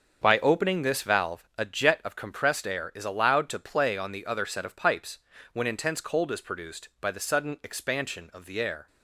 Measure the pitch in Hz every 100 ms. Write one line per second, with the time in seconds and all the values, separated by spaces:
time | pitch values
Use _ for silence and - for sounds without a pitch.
0 | _ _ 107 107 139 170 185 185 131 135
1 | 104 104 85 85 _ - 104 - 143 -
2 | 101 - 107 - 139 151 101 92 82 104
3 | 101 101 117 143 147 104 - 147 135 98
4 | 98 98 - 110 101 98 95 - 175 98
5 | - - _ - - 117 120 110 160 160
6 | - 151 160 107 - 90 82 - - _
7 | 101 98 - 147 147 147 - - - 135
8 | 139 92 85 90 87 98 113 78 - _